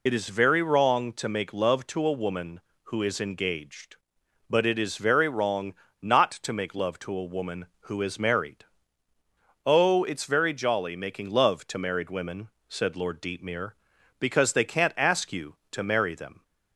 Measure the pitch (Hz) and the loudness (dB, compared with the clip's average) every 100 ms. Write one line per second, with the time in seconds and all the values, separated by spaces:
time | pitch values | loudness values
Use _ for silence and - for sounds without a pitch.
0 | 127 120 101 101 127 160 165 143 139 123 | 0 -2 -4 2 4 4 2 4 4 2
1 | 120 - 113 107 98 101 113 131 127 165 | -2 -6 -4 -4 -4 0 2 2 -2 -2
2 | 156 139 104 92 85 85 _ _ - 113 | 0 0 -2 -2 -8 -14 _ _ -8 -4
3 | 101 95 101 92 92 82 73 - - - | -2 -2 -6 -2 -4 -4 -10 -20 -20 -20
4 | _ _ _ _ _ 113 113 113 104 - | _ _ _ _ _ 2 2 0 -2 0
5 | 104 131 156 117 101 101 98 - _ _ | 2 4 2 0 0 0 -4 -12 _ _
6 | 101 127 170 - - 107 95 98 92 82 | 4 6 4 0 -6 -4 -4 -2 -4 -4
7 | - 95 90 92 90 87 87 _ - 101 | -8 -6 -4 -6 -6 -8 -14 _ -8 -4
8 | 98 - 110 117 76 - - _ _ _ | -4 0 0 0 -2 -14 -20 _ _ _
9 | _ _ _ _ _ _ 139 156 180 185 | _ _ _ _ _ _ 4 6 6 4
10 | 175 147 - 143 165 139 123 110 87 87 | 0 -4 0 0 0 0 0 2 0 -4
11 | 98 - 98 113 123 90 - 95 92 90 | -6 -6 0 4 4 2 -6 -4 -2 -2
12 | 82 92 87 92 110 _ _ - 98 87 | -2 -6 -6 -8 -14 _ _ -4 -2 -2
13 | 90 80 90 87 92 87 101 _ _ _ | -6 -4 -8 -8 -8 -8 -8 _ _ _
14 | _ _ 127 151 131 131 110 160 165 - | _ _ 0 2 4 2 0 0 0 2
15 | 151 180 - 95 73 - _ - 101 110 | 0 0 -4 -8 -8 -16 _ -6 0 0
16 | 98 80 69 - _ _ _ | 0 -4 -14 -16 _ _ _